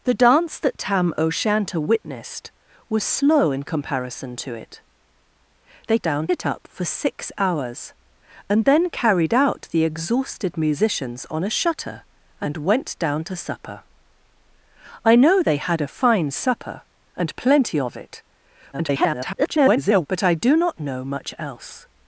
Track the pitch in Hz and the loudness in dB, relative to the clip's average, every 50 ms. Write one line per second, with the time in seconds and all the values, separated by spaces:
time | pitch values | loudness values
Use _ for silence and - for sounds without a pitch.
0 | _ 254 240 - 254 240 262 320 349 320 - - - 285 - - - - 202 185 | _ -2 2 4 6 6 6 4 2 0 -6 -2 -2 -2 -2 -2 -4 -2 0 2
1 | 180 175 - - 160 160 160 - - 220 208 214 202 - - 170 151 160 226 - | 2 0 0 0 -2 0 -2 -2 0 0 0 0 -2 -2 -4 -4 0 0 0 0
2 | _ 170 139 120 - - - - - - _ _ _ _ _ _ _ _ 214 214 | _ -8 -10 -10 -10 -10 -10 -10 -12 -16 _ _ _ _ _ _ _ _ -2 -2
3 | - - - - 277 285 320 294 208 151 135 135 139 - 165 147 143 - 147 131 | 0 -2 -2 2 4 4 4 4 4 2 0 -2 -4 -4 -4 -4 -2 -2 -4 -4
4 | 127 127 - - - 127 123 117 - 135 117 113 - _ - - _ _ _ _ | -4 -6 -8 -10 -10 -10 -10 -8 -8 -8 -8 -8 -10 _ -20 -20 _ _ _ _
5 | _ _ _ _ _ _ _ _ _ _ _ _ _ _ - - _ - 220 226 | _ _ _ _ _ _ _ _ _ _ _ _ _ _ -20 -20 _ 0 0 0
6 | - 170 147 147 160 165 359 - - 156 - - _ - - - 180 - - - | 2 0 -2 0 0 -2 -2 -2 -2 -4 -4 -4 _ -20 -8 -4 -2 -2 -2 0
7 | - 277 _ - - - - - 196 185 175 151 131 120 123 - - - - _ | -2 -2 _ -2 -6 -6 -2 0 0 0 0 0 -2 -4 -6 -10 -12 -14 -16 _
8 | _ _ _ _ _ _ - - - _ 208 220 214 277 277 320 359 339 - - | _ _ _ _ _ _ -20 -20 -4 _ 0 2 4 4 4 4 4 0 -2 0
9 | - 226 196 180 165 160 226 247 285 233 - - - - - 160 160 160 156 160 | 2 2 4 4 2 2 4 2 2 2 0 -4 -8 -2 0 0 0 0 -2 -4
10 | 160 - 233 254 262 - - - - 175 - 165 156 156 147 143 202 214 - - | -4 -2 0 -2 -2 -4 -6 -4 -4 -4 -2 0 0 0 2 2 0 0 0 -4
11 | 139 120 120 123 - - 147 160 175 214 - - - 339 320 - - - 110 117 | -6 -6 -8 -10 -8 -6 -4 -4 -4 -2 -4 -2 -2 -2 -2 -2 -8 -10 -10 -12
12 | - _ _ _ _ _ _ _ 208 147 143 143 147 175 214 277 - - - _ | -16 _ _ _ _ _ _ _ -6 -6 -4 -2 0 2 0 0 0 -6 -6 _
13 | 175 147 147 156 160 - 185 170 - - 127 - - - 101 104 _ _ _ _ | -2 -2 -2 -2 -4 -6 -8 -8 -6 -8 -8 -8 -10 -14 -14 -14 _ _ _ _
14 | _ _ _ _ _ _ _ _ _ _ _ _ _ _ _ _ - - - - | _ _ _ _ _ _ _ _ _ _ _ _ _ _ _ _ -20 -20 -20 0
15 | - 226 233 240 254 311 381 392 330 - 151 143 - - 170 156 147 135 - - | 4 6 6 8 8 6 6 4 4 2 0 0 0 -2 0 0 -2 -4 -2 0
16 | - 240 226 190 160 143 - - - 254 240 _ - - 85 - _ _ _ _ | 2 2 4 2 0 -2 -2 -2 0 0 -2 _ -6 -12 -12 -12 _ _ _ _
17 | _ _ _ - 180 156 - - - 247 285 302 247 - - 147 135 123 - 113 | _ _ _ -4 -4 -4 -4 -2 2 4 4 4 4 2 0 -2 -2 -2 -6 -10
18 | - _ - - _ _ _ _ _ _ _ _ - - - - 165 - 139 - | -16 _ -20 -20 _ _ _ _ _ _ _ _ -20 -12 -6 -4 -2 -2 0 2
19 | 330 - 147 - - - 190 - 539 - - 302 277 190 214 254 135 165 233 185 | 2 0 0 -2 -6 -8 -2 -2 -2 0 2 4 4 4 4 4 2 2 2 2
20 | 147 - 190 - 214 180 175 160 - 247 294 330 349 349 - - 151 143 131 127 | 2 0 -4 0 2 0 0 2 2 2 4 4 2 0 -2 -4 -6 -4 -4 -4
21 | 131 139 139 139 - - - - 160 143 123 - - - - - - _ _ _ | -4 -6 -6 -6 -8 -10 -10 -8 -8 -8 -8 -12 -14 -16 -16 -16 -18 _ _ _
22 | _ | _